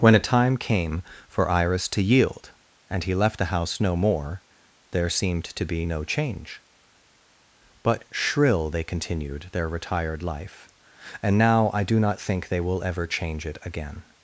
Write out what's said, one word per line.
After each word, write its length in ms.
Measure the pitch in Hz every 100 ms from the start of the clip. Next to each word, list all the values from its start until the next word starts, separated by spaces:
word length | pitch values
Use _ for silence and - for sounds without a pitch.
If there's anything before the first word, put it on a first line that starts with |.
When 140 | 113
a 40 | 110
time 380 | - 123 127 131
came 460 | - 104 82 82 - - -
for 180 | - 85
Iris 400 | 87 87 92 -
to 120 | -
yield, 480 | 98 127 98 - - - _ _ _
and 140 | 95
he 100 | 85
left 240 | 92 107 -
the 160 | 85
house 260 | 87 85 -
no 160 | 101
more, 460 | 87 104 82 71 95 _ _ _ _ _
there 220 | 90 85
seemed 320 | - 95 85
to 200 | - -
be 220 | 80 85
no 220 | 82 80 80
change. 560 | - 151 95 78 - _ _ _ _ _ _ _ _ _ _ _ _
But 240 | 120 113 -
shrill 600 | - - - 143 92 78
they 120 | 82
continued 680 | 82 87 - 85 73 71 87
their 160 | 90 80
retired 540 | 82 - 90 80 78
life, 480 | 85 73 95 - - _ _ - - -
and 160 | 104 101
now 320 | 113 113 107
I 100 | 104
do 160 | 92 113
not 180 | 104 95
think 300 | - 95 -
they 140 | 87
will 200 | 87 92
ever 240 | 92 87 85
change 380 | - 82 78
it 140 | 80 76
again. 420 | - 82 73 78 - _